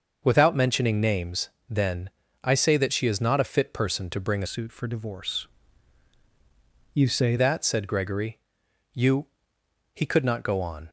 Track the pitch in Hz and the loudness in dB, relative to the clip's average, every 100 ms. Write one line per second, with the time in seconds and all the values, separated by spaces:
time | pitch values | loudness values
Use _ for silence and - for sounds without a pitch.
0 | _ _ 135 120 156 143 127 - 120 107 | _ _ 4 6 4 4 0 2 0 2
1 | 110 98 87 87 - _ _ 107 98 90 | 0 0 -4 -8 -10 _ _ -2 0 -2
2 | 95 _ _ _ 127 135 165 151 135 - | -8 _ _ _ 0 2 4 2 2 0
3 | 123 98 113 139 131 - - - 104 - | -2 0 0 0 0 0 -2 -2 -4 -2
4 | 90 104 95 101 95 - 113 - 120 117 | -6 -6 -4 -4 -4 -8 -10 -10 -8 -6
5 | 110 92 - - - _ _ _ _ _ | -8 -10 -8 -10 -12 _ _ _ _ _
6 | _ _ _ _ _ _ _ _ _ - | _ _ _ _ _ _ _ _ _ 2
7 | 131 - 123 117 127 160 - 113 98 101 | 2 2 0 2 0 0 -2 -4 -2 -4
8 | 98 101 110 - _ _ _ _ _ - | -2 -4 -6 -8 _ _ _ _ _ 0
9 | 127 135 - _ _ _ _ _ _ - | 2 2 -4 _ _ _ _ _ _ -6
10 | 151 160 131 117 - 98 87 78 80 | 0 2 2 -2 -2 -2 -4 -8 -14